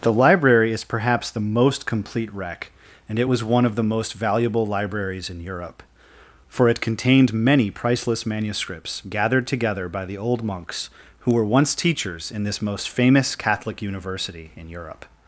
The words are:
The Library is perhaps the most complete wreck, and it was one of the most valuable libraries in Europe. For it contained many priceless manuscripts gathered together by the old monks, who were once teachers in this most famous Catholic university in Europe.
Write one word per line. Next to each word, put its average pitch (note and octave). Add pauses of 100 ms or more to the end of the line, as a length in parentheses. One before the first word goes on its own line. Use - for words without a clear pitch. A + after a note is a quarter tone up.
The A#2
Library B2
is A2
perhaps A#2+
the -
most A#2
complete A2
wreck, F2+ (360)
and A2
it B2+
was B2
one A#2+
of A2
the A2+
most A2
valuable A2
libraries G2
in F2
Europe. F2 (640)
For B2
it A#2
contained B2+
many A#2
priceless A#2+
manuscripts G#2+
gathered A2
together G#2+
by F#2+
the F#2+
old A#2+
monks, F#2+ (300)
who -
were A#2
once B2+
teachers G2
in G#2
this G#2
most G2+
famous B2+
Catholic -
university F#2
in E2
Europe. E2 (240)